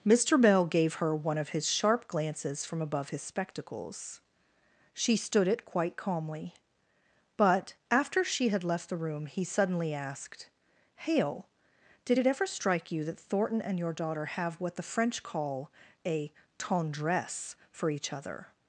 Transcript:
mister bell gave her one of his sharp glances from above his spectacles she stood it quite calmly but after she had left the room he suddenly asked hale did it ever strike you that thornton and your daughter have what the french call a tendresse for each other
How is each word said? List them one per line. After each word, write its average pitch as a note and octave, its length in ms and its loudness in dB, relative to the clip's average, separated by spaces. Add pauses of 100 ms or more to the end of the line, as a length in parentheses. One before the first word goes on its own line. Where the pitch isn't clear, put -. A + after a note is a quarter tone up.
mister A#3+ 320 6
bell G3+ 300 8
gave E3 300 2
her D#3 200 0
one D3+ 220 -2
of D3+ 120 -4
his - 220 -2
sharp A3+ 360 2
glances D3+ 580 -4
from E3 160 -4
above C#3+ 280 -4
his C#3+ 120 -6
spectacles - 1000 -10 (760)
she - 200 0
stood G3+ 320 2
it G#3+ 180 0
quite F3 300 -2
calmly D#3+ 600 -6 (840)
but F#3+ 380 4 (160)
after C#4+ 320 4
she B3+ 260 2
had G3 140 2
left E3+ 260 -2
the F3+ 80 -4
room D3+ 300 -6
he F#3 160 -4
suddenly F3 500 0
asked C#3 560 -8 (460)
hale G3 500 0 (580)
did B3 160 4
it B3+ 100 4
ever C4+ 180 2
strike F3+ 480 -2
you D#3 100 -2
that D#3 160 -6
thornton A3 420 0
and F#3+ 160 -2
your E3+ 140 -2
daughter D#3+ 340 -4
have E3+ 360 -4
what F3 160 -4
the - 120 -8
french A#3 320 0
call D3 480 -4 (360)
a D#3 260 -2 (260)
tendresse D#3 1000 -2 (140)
for - 200 -2
each D3 240 -4
other C#3+ 340 -10 (220)